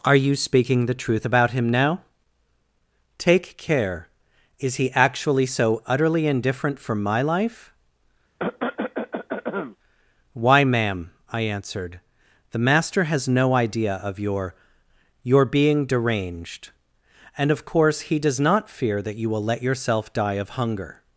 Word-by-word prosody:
Are 140 +2 +6
you 140 +1 +4
speaking 130 -3 +2
the 125 - -1
truth 115 -3 -2
about 120 -1 +4
him 120 -1 -1
now? 140 +9 +2 1.2
Take 180 0 +2
care. 105 - -2 0.5
Is 130 -2 -3
he 130 -2 -1
actually 135 +1 +3
so 115 -4 0
utterly 160 +5 +2
indifferent 135 +1 -1
for 115 -5 -5
my 105 +4 0
life?" 200 - -2 2.6
"Why, 135 +4 +6
ma'am," 100 -9 0 0.2
I 115 - -4
answered, 100 -4 -6 0.5
"the 115 - -3
master 160 - +3
has 150 -6 -2
no 130 0 +3
idea 110 -4 0
of 100 +1 -8
your 100 -3 -4 0.7
your 135 +2 +5
being 145 +3 +3
deranged; 105 -9 -3 0.7
and 140 +2 +2
of 150 0 -2
course 155 -1 +2
he 160 - +1
does 150 -3 0
not 210 +9 +2
fear 105 -6 -3
that 105 0 -8
you 115 0 -3
will 110 -1 -3
let 115 +2 -2
yourself 125 -4 -2
die 105 -2 -2
of 100 +5 -8
hunger." 110 -8 -5
125 Hz, 135 wpm, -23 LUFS, 110-140 Hz, 2.6 s, Are